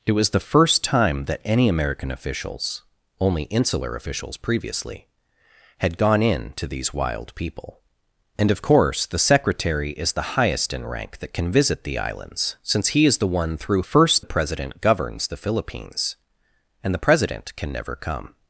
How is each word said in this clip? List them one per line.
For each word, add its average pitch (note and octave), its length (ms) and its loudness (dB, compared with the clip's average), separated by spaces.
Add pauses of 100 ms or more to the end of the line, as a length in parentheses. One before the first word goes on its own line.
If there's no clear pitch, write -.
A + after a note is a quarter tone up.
It A2+ 80 4
was G#2+ 180 2
the G2 80 2
first - 440 4
time D#2+ 420 2
that - 200 -6
any A#2 240 4
American C#2+ 400 -2
officials - 720 -8 (380)
(only F2+ 320 2
Insular C2+ 440 0
officials - 400 -8
previously) - 720 -4 (720)
had E2+ 220 -2
gone G#2+ 240 4
in D2 320 0
to - 100 -6
these C#2 260 -6
wild A#1+ 440 -4
people, - 460 -10 (540)
and G#2 140 4
of G2+ 140 2
course G#2 420 4
the F2 140 -6
Secretary D#2+ 720 2
is D#2+ 220 -4
the - 220 -6
highest F#2+ 380 0
in B1 140 -8
rank - 320 -10
that - 160 -12
can F2 160 -2
visit A#2+ 320 2
the C2+ 160 -4
Islands G1+ 640 -6
since - 240 -2
he D3+ 180 4
is C3+ 140 4
the F#2+ 120 0
one D#2+ 260 0
through F#2+ 280 0
first D#3 440 4
the - 120 -10
President D2 480 -2
governs D2 460 0
the - 180 -10
Philippines - 760 -6 (680)
and F#2+ 100 0
the F2+ 100 -4
President B2 520 0
can D2 160 -6
never A#1+ 240 -8
come. - 400 -8 (140)